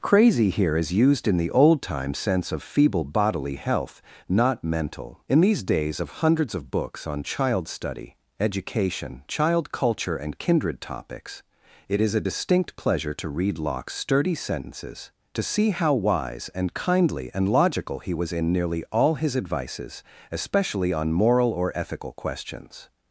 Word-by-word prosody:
Crazy 200 Hz, -, +6 dB
here 85 Hz, -3 st, +1 dB
is 80 Hz, +1 st, 0 dB
used 125 Hz, +7 st, +4 dB
in 95 Hz, -4 st, +3 dB
the 85 Hz, 0 st, 0 dB
old 150 Hz, +3 st, +6 dB
time 70 Hz, 0 st, -4 dB
sense 95 Hz, -3 st, -1 dB
of -, -, -4 dB
feeble 125 Hz, -, +3 dB
bodily 75 Hz, -2 st, 0 dB
health, 70 Hz, -, -3 dB, 0.3 s
not 120 Hz, +6 st, +2 dB
mental. 80 Hz, -6 st, -4 dB
In 140 Hz, +6 st, +6 dB
these 200 Hz, -, +4 dB
days 75 Hz, -5 st, -1 dB
of -, -, -7 dB
hundreds 160 Hz, -, +2 dB
of 85 Hz, -7 st, -8 dB
books -, -, -4 dB
on 75 Hz, -2 st, -4 dB
child 120 Hz, -, -1 dB
study, -, -, -8 dB, 0.2 s
education, 95 Hz, -, -2 dB
child 165 Hz, +1 st, +1 dB
culture, 120 Hz, -4 st, -1 dB
and 75 Hz, +1 st, -7 dB
kindred 170 Hz, -3 st, +1 dB
topics, -, -, -11 dB, 0.5 s
it 100 Hz, +1 st, +1 dB
is 110 Hz, -1 st, +2 dB
a 110 Hz, -, 0 dB
distinct 180 Hz, -2 st, 0 dB
pleasure 75 Hz, -3 st, -1 dB
to 80 Hz, -, -6 dB
read 90 Hz, +5 st, -1 dB
Locke's 70 Hz, -5 st, -5 dB
sturdy 145 Hz, +6 st, +1 dB
sentences; 75 Hz, -, -7 dB, 0.2 s
to -, -, -2 dB
see 215 Hz, +1 st, +2 dB
how 165 Hz, -6 st, +2 dB
wise, 80 Hz, -, -1 dB
and 90 Hz, -1 st, -3 dB
kindly, 175 Hz, -, +1 dB
and 95 Hz, +1 st, 0 dB
logical -, -, +2 dB
he 90 Hz, -, -6 dB
was 85 Hz, 0 st, -3 dB
in 85 Hz, 0 st, 0 dB
nearly 85 Hz, -2 st, -1 dB
all 145 Hz, +8 st, +4 dB
his 150 Hz, -2 st, -2 dB
advices, 80 Hz, -, -5 dB, 0.3 s
especially 100 Hz, -, 0 dB
on 80 Hz, 0 st, -1 dB
moral 120 Hz, +7 st, +4 dB
or 90 Hz, -3 st, -2 dB
ethical -, -, -6 dB
questions. -, -, -9 dB
100 Hz, 160 wpm, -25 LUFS, -, 0.5 s, Crazy